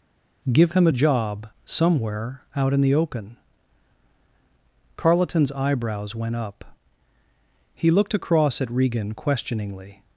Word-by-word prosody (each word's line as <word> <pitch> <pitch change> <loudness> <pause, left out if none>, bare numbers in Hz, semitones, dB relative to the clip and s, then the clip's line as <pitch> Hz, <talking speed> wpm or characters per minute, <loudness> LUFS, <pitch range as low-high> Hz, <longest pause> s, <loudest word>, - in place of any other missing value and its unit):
Give 165 +7 +5
him 180 -1 +5
a - - +6
job 120 -7 0 0.2
somewhere 125 -6 0
out 135 -1 0
in 140 - +2
the 135 0 +4
open." 120 -8 -3 1.6
Carleton's 165 -3 +2
eyebrows 120 -7 -3
went 115 +1 -4
up. 105 -3 -8 1.1
He 165 - +2
looked 200 +5 +2
across 155 -8 +2
at 125 - -4
Regan 120 -4 -1
questioningly. 100 -8 -5
130 Hz, 110 wpm, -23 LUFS, 110-155 Hz, 1.6 s, a